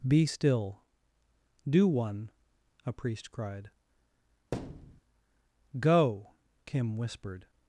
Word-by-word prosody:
"Be 155 +4 +6
still. 120 -10 0 0.8
Do 185 +7 +6
One," 110 - -2 0.6
a 125 - -3
priest 110 +2 -7
cried. 100 -3 -10 2.1
"Go," 135 -10 +4 0.3
Kim 120 -6 -3
whispered. 105 -5 -8
115 Hz, 80 wpm, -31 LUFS, 105-140 Hz, 2.1 s, Be